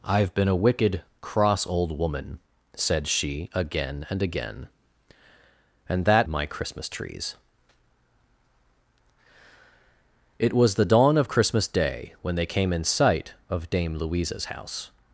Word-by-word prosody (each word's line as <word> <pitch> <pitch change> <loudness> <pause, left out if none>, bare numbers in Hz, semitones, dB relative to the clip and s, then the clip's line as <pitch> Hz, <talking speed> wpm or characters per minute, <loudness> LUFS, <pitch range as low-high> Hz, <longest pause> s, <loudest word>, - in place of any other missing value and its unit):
I've 100 -1 +1
been 100 0 +2
a 95 - +3
wicked, 110 +2 +2 0.2
cross 105 -2 +2
old 90 -3 -2
woman," 75 -3 -5 0.4
said - - 0
she 75 +4 -1
again 70 -4 -4
and 95 +1 -2
again," 90 -4 -5 1.2
and 90 -1 -1
that 110 0 +6
my 75 -2 -3
Christmas - - -7
trees." - - -7 3.0
It 115 0 +1
was 120 -5 +5
the 110 - +4
dawn 130 +8 +6
of 145 -5 +3
Christmas 110 -4 +2
day - - -2
when 90 - -3
they 85 -1 -1
came 95 0 0
in 85 -1 -2
sight - - +2
of 85 -1 -5
Dame 85 -4 -1
Louisa's 85 +1 -3
house. - - -9
90 Hz, 130 wpm, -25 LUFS, 85-105 Hz, 3.0 s, that